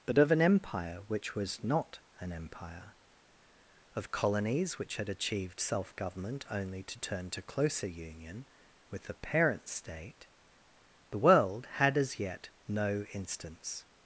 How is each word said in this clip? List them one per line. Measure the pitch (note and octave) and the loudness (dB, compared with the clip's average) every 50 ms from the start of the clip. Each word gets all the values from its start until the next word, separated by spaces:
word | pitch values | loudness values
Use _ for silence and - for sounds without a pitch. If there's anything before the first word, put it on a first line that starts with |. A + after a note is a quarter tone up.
| _ | _
But | - A#2+ | 4 6
of | C#3+ D3 D3 | 6 8 8
an | E3 D#3+ | 8 6
empire | E3 F3 G3+ F#3+ - - - F#2+ F2 E2 E2+ F2+ G2+ | 8 8 6 6 4 0 -4 -4 -4 -4 -8 -10 -4
which | G#2+ A2 G#2 - - - | -2 -4 -2 -2 -4 -2
was | G#2+ G2+ F#2 - - - | -2 -2 -2 -4 -4 -2
not | A2 C#3+ D#3+ C3+ - - - - - _ - | 0 0 0 0 -2 -12 -20 -20 -20 _ -10
an | F#2 F2+ | -8 -8
empire, | E2+ E2 E2 D#2+ - - E2+ E2+ E2+ F2 F2+ G2+ - - _ _ - - _ _ _ _ _ - _ - - - - - - - - | -6 -6 -8 -10 -10 -12 -12 -12 -12 -14 -16 -18 -20 -20 _ _ -20 -20 _ _ _ _ _ -20 _ -20 -20 -20 -20 -20 -20 -8 -8
of | A2 G#2 - | -8 -6 -6
colonies | - - - G#2 G#2 G#2 G#2 G#2+ B2 D#3 F#3+ F3 - - | -2 2 2 4 4 4 2 2 0 0 0 -2 -4 -6
which | - - - | -6 -6 -4
had | - G#2 G2+ | -6 -4 -4
achieved | G2 - - - A2 G2+ F#2 F2+ - - | -4 -4 -2 -2 -2 -2 -2 -4 -6 -6
self | - - A#2 G2+ F#2 - - | -4 -2 -2 -2 -2 -4 -6
government | - G2+ F2+ - F#2 F#2 G#2 C3+ C#3 - - | -4 -6 -4 -4 -4 -6 -6 -6 -8 -6 -4
only | A2 G2+ G2 F#2+ F#2+ F#2+ F#2+ | -4 -4 -4 -4 -6 -8 -8
to | - - - | -10 -10 -10
turn | - - G#2 F#2 F2+ F2+ | -6 -6 -4 -4 -4 -6
to | - - | -8 -8
closer | - - - - C#3+ D3+ - - - | -10 -6 0 0 0 0 0 -2 -4
union | F#2+ E2+ E2 E2 D#2+ D#2+ D#2+ D#2+ D#2+ F2+ A#2 C3+ _ - - - - _ _ _ _ | -6 -6 -8 -10 -10 -10 -12 -12 -12 -12 -12 -14 _ -20 -20 -20 -20 _ _ _ _
with | - F#2+ - | -10 -10 -8
the | - - | -10 -10
parent | - - - - D#3+ E3+ D3+ G#2+ - - | -10 -6 0 2 4 4 4 2 0 -8
state, | - - - - - E2 D#2+ E2 G#2+ - _ - _ _ _ _ _ _ _ _ _ _ _ _ _ _ _ _ _ | -10 -12 -10 -10 -12 -12 -12 -12 -14 -16 _ -20 _ _ _ _ _ _ _ _ _ _ _ _ _ _ _ _ _
the | - G#2 | -4 6
world | A2 E3 F#3 D#3 G#2+ F#2 G2 A#2+ B2+ - - | 8 10 10 10 8 4 -2 -6 -8 -10 0
had | - C#3 C#3 C3+ | 4 4 4 6
as | D3 C#3 B2+ - - | 4 0 0 -2 -4
yet | G#2 F#2 F2+ - - - - _ _ | -4 -4 -4 -8 -12 -16 -18 _ _
no | - G#2 G#2 G#2 G2+ G2+ G#2 G#2 - - | -4 0 0 2 2 0 0 -2 -4 -6
instance. | G2+ F#2+ - - - - E2 D#2+ - - - - - - _ _ _ _ | -8 -6 -6 -8 -8 -8 -12 -12 -10 -10 -10 -10 -10 -14 _ _ _ _